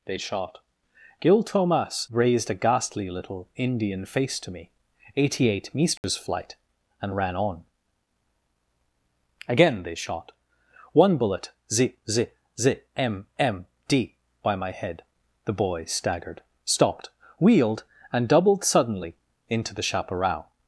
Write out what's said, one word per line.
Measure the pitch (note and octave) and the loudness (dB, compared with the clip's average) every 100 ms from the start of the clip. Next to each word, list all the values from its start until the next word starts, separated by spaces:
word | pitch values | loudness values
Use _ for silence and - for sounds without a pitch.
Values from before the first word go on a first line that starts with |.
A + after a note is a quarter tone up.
They | - F#2+ | -8 -8
shot. | - G#2 F2+ - _ _ _ _ - _ | -6 -6 -6 -12 _ _ _ _ -20 _
Gil | D3+ G#3+ | 4 4
Tomas | A3 G3+ F3+ D#3 G#2 - - | 4 0 2 0 -2 -8 -4
raised | A#2 A#2+ A#2+ - | 0 2 2 -2
a | |
ghastly | G2 A#2 B2 - G#2 F#2+ | -2 0 0 -2 -8 -8
little | F2+ - F#2+ F2+ | -8 -10 -12 -12
Indian | - B2+ A#2+ G#2+ F#2+ | -6 -4 -2 -2 -4
face | F#2+ C3+ C3+ - | -4 -4 -4 -6
to | - | -10
me, | F2+ E2 _ _ _ - - | -14 -18 _ _ _ -8 -2
eighty | C#3 - A#2+ | 0 2 2
eight | G2 - | 2 -4
MEESTER'S | B2+ E3+ - F#2+ | -2 0 0 -4
FLIGHT | - - F2+ - - _ _ _ _ | -6 -4 -6 -8 -20 _ _ _ _
and | G2+ G2 | -6 -2
ran | F#2+ | -2
on. | F2+ G#2 E2 - _ _ _ _ _ _ _ _ _ _ _ _ _ _ _ _ _ - | 0 -2 -4 -16 _ _ _ _ _ _ _ _ _ _ _ _ _ _ _ _ _ -2
Again | B2+ E3+ A2 | 4 4 4
they | F2 | -8
shot. | E2+ - E2+ - _ _ _ _ - - | -10 -8 -8 -10 _ _ _ _ -20 2
One | C#3+ F#3+ D#3 | 6 6 4
bullet | A2 F#2 - _ _ | 2 -2 -6 _ _
z | A2+ B2 _ - | 0 0 _ -4
z | G#2+ A2 _ _ - | -2 -2 _ _ 0
z | B2 - _ | 0 0 _
m | - B2+ G2 G2 - | -4 -4 -4 -10 -2
m | C#3 F#2+ F2 _ - | -2 -2 -12 _ 0
d | C#3 G2+ _ _ _ | 0 0 _ _ _
by | A2 | -2
my | G2 F#2 | -2 -6
head. | - G2 E2 _ _ _ _ | -8 -10 -10 _ _ _ _
The | - | -8
boy | G#2 G2 E2+ | -2 -2 -2
staggered, | D#2+ - G#2 F2 - E2 _ _ | -6 -6 -4 -4 -8 -16 _ _
stopped, | - - A#2 - - _ - _ | -6 2 2 2 -16 _ -20 _
wheeled, | F#3 G#3+ A2 A2 - _ - | 4 6 4 0 -8 _ -4
and | B2 A#2+ | -2 4
doubled | D3 G3 G3 | 6 6 2
suddenly | - F3 A#2 G2 E2 - _ _ _ | 2 2 2 -4 -6 -14 _ _ _
into | A2+ G#2+ | -4 -4
the | G2+ | -6
chaparral. | A2+ F#2+ - F2+ F#2 D#2+ - _ | -4 -4 -4 -2 -2 -4 -10 _